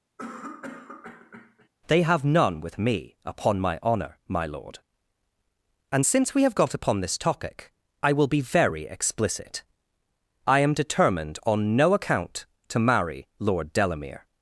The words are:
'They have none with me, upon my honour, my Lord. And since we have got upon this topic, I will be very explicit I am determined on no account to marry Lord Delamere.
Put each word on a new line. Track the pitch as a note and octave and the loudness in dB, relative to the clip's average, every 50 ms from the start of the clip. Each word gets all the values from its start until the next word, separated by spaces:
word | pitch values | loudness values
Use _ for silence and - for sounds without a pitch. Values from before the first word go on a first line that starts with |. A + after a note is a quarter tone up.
| _ _ _ - A#3 - - - - D4 D#4+ - - - - - - - - - - - - - - _ - - - _ _ _ _ _ _ _ _ | _ _ _ -16 -14 -14 -14 -14 -14 -14 -14 -14 -14 -14 -14 -16 -18 -18 -20 -18 -18 -20 -20 -20 -20 _ -20 -20 -20 _ _ _ _ _ _ _ _
'They | - D3+ F3 | 0 0 2
have | F3 D#3 F3 D#3 C3 | 2 2 0 0 2
none | C#3+ D3+ E3+ C#3+ G2+ E2+ D#2 | 2 4 4 4 2 0 -4
with | D#2+ E2 - - | -8 -10 -4 -2
me, | G2+ B2 A#2 E2+ B1+ A#1 _ _ _ | 0 0 0 -2 -4 -10 _ _ _
upon | - - - - A#2 G2+ F#2+ | -14 -12 -2 0 0 0 2
my | F#2+ F2+ E2 - | 0 -2 -2 -2
honour, | - A2+ A#2 G#2 D#2+ - - _ _ | 0 0 0 0 -2 -8 -10 _ _
my | - F#2+ F2 E2 | -4 -4 -4 -4
Lord. | D#2 D2 C#2+ - - - - _ _ _ _ _ _ _ _ _ _ _ _ _ _ _ _ _ _ _ _ _ _ | -4 -8 -10 -12 -14 -18 -20 _ _ _ _ _ _ _ _ _ _ _ _ _ _ _ _ _ _ _ _ _ _
And | - C3+ C#3 | 0 0 2
since | - - C4 C4 - | 4 2 2 2 2
we | - C#4 | 2 2
have | C4+ C4+ G#3+ | 2 2 4
got | - E3 C3+ - | 2 2 2 0
upon | - - C#3 A2 G2 | -2 0 0 0 0
this | F#2 F2 - - | -2 -4 -6 -2
topic, | - E3+ D#3 - - - - - - - _ _ _ _ _ _ | -2 -2 -2 -2 -8 -12 -12 -14 -20 -20 _ _ _ _ _ _
I | - C#3+ | 0 2
will | D3 C#3+ D3 B2 | 4 4 2 2
be | - D3 | 2 -2
very | C3 - - F3 D3 G2 E2 D#2 D#2 | -2 2 2 2 2 2 0 -4 -10
explicit | - F2 - - - - - A2 F#2 - - - - - - _ _ _ _ _ _ _ _ _ _ _ _ _ _ _ _ _ | -12 -8 -4 -4 -4 -2 0 -2 -2 -2 -6 -10 -12 -14 -16 _ _ _ _ _ _ _ _ _ _ _ _ _ _ _ _ _
I | - C3+ C#3 | 2 4 4
am | C#3+ C#3+ D3+ | 4 2 2
determined | D#3 C#3+ - - - F3+ C3 G2 E2 D#2 D2+ D2+ - - | 0 -2 -2 2 2 4 4 2 0 -4 -6 -10 -4 0
on | A2+ G#2+ G#2+ G#2 G#2 A2 | 0 2 2 2 2 4
no | B2 D3+ F3 G3 | 4 4 4 2
account | G3+ - - D#3 G2+ E2+ - _ - - _ _ _ _ _ | 0 0 -2 -2 -2 -2 -6 _ -16 -16 _ _ _ _ _
to | - A#2+ | -2 0
marry | A2+ B2 B2 G#2+ F2+ E2 C#2+ C2+ - _ _ _ | 2 2 2 2 0 -2 -6 -10 -14 _ _ _
Lord | G2+ G#2+ F#2+ E2+ D#2 D#2 | 0 0 0 0 -2 -2
Delamere. | _ A2 G2+ F#2 E2 D2+ C#2+ C2+ - - - _ _ _ | _ 2 2 2 0 -4 -8 -12 -14 -16 -20 _ _ _